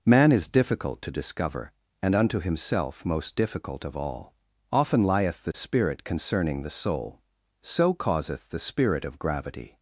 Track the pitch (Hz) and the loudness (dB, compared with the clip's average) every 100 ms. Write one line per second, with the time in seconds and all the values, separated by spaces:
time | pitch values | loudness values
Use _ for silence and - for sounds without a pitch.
0 | - 123 151 117 - 131 127 113 69 - | 6 8 8 6 4 2 2 -2 -4 -6
1 | - 76 - - 80 65 57 _ _ _ | -8 -8 -8 -6 -6 -6 -12 _ _ _
2 | 95 101 113 107 90 80 - 104 67 - | 0 2 2 0 -2 -4 -2 -2 -2 -4
3 | 87 80 - - 110 - - 69 73 71 | -2 -2 -2 -2 -2 -4 -8 -10 -8 -6
4 | 71 60 - _ _ _ _ 127 147 131 | -6 -8 -14 _ _ _ _ 0 2 4
5 | 98 95 95 - - - - 127 90 69 | 4 4 2 -2 -6 -6 -2 0 0 -2
6 | - 85 - 101 82 71 73 - 104 76 | -6 -6 -2 0 0 -2 -6 -6 -4 -4
7 | 53 - _ _ _ _ - - 170 180 | -6 -14 _ _ _ _ -6 2 2 2
8 | 120 80 73 69 _ 82 - - 123 73 | 0 0 -2 -8 _ -8 -6 0 2 2
9 | 73 71 82 73 67 64 58 _ | -4 -4 -4 -2 -6 -12 -16 _